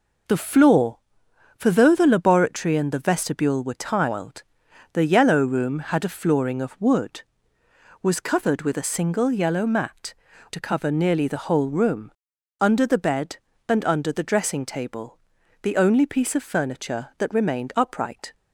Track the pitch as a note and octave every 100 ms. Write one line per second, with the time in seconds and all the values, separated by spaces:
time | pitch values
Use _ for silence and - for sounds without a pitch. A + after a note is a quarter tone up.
0 | _ _ - F#3 - C4+ D4 E3+ A#2 -
1 | _ _ _ _ _ _ A3+ F#3 C4 E4+
2 | E4 G#3 F#3+ F3+ F3+ - F3 D#3 D3 C#3
3 | F#3 F3 - D3 D3 C3+ B2+ A#2+ - G#3
4 | C#3 G#2 G2 - _ _ _ - _ E3+
5 | D#3+ G3 C4+ D3+ C3 B2+ B2+ D3+ D3 D#3+
6 | F#3 - E3+ C#3+ B2+ B2+ C3 - A3 A#3
7 | G2+ - _ _ _ _ _ _ _ _
8 | F#3 F3+ - F4+ - C#3+ D3 C3+ - -
9 | E3+ F3 B3+ A#3 E3 E3+ A3+ A3 B2 _
10 | - - _ - - - - E3 D3+ D3+
11 | F3+ E3 C#3+ C#3+ - D#3+ C#3 D3 A3+ A#2
12 | G#2+ _ _ _ _ _ G3+ A3 C4 A#3+
13 | E3 C3+ D3+ - _ _ - A3 - D#3
14 | D3+ D3+ D#3+ G#3 - D3 C3 C#3 B2 A2+
15 | A2+ _ _ _ _ _ G3+ G3 F#3+ A#3
16 | C#4+ - B3 C#4+ - E3+ C3+ B2+ - A#2
17 | B2 _ G3 A3 G3+ B2+ B2+ - B3+ -
18 | A#2+ - - _ _